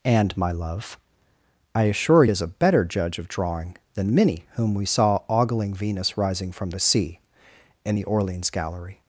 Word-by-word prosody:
And, 110 -6 +3
my 90 -2 -1
love, 85 +4 -8 0.8
I 110 - +3
assure 135 +10 +6
is 100 -6 +1
a 85 - -4
better 165 - +3
judge 85 -1 -4
of 85 - -10
drawing 85 -1 -5 0.2
than 100 +3 -1
many 85 +1 +3
whom 110 -3 -1
we 100 0 -3
saw 100 0 +3
ogling 115 -3 +1
Venus 100 -1 -3
rising 95 -2 -2
from 90 0 -8
the 95 - -8
sea, - - +2 0.6
in 105 0 -1
the 105 -1 -1
Orleans 95 -3 -1
gallery. 90 +2 -8
95 Hz, 170 wpm, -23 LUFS, 90-105 Hz, 0.8 s, assure